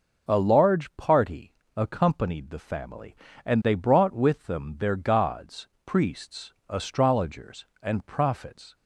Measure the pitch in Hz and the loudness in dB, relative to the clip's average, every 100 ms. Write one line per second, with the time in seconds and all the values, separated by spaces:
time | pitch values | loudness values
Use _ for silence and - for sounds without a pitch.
0 | _ _ - 104 98 120 190 185 147 - | _ _ 0 2 6 6 6 2 -4 -8
1 | - 156 107 76 - _ _ - 110 - | 2 4 4 -6 -16 _ _ -6 -6 0
2 | 175 - 95 80 69 82 - 76 62 - | 0 2 -4 -4 -8 -14 -10 -10 -10 -14
3 | 110 _ - - - 117 110 101 123 147 | -18 _ -20 -16 -2 0 2 0 4 4
4 | 190 117 135 151 - 85 71 76 104 98 | 4 2 0 0 -6 -8 -6 -4 -2 -2
5 | 90 110 85 60 - - - _ - 190 | 0 2 2 -4 -16 -20 -20 _ -2 0
6 | 113 - - - - _ _ 98 - - | 0 -4 -16 -18 -20 _ _ -8 -6 0
7 | 131 123 85 71 57 - - _ 104 107 | 2 2 -2 -8 -18 -20 -20 _ -4 -4
8 | - - 143 120 - - - _ | -6 -2 -2 -2 -10 -20 -20 _